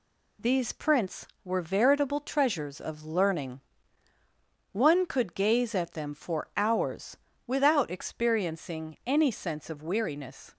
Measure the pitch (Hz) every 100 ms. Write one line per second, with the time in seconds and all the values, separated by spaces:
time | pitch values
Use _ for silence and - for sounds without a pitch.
0 | _ _ _ _ 220 262 233 - - 285
1 | 185 - - _ 185 185 165 196 254 285
2 | 277 294 - - 269 - 147 147 - 151
3 | 156 165 196 175 131 127 _ _ _ _
4 | _ _ _ _ _ _ _ 196 277 349
5 | 359 269 196 - 202 240 240 190 170 -
6 | 147 147 - 160 - - 214 226 143 117
7 | - - _ _ - 262 277 311 220 180
8 | - - 233 220 180 160 - 160 160 151
9 | - 294 302 - 180 151 - 147 156 214
10 | 208 143 131 - -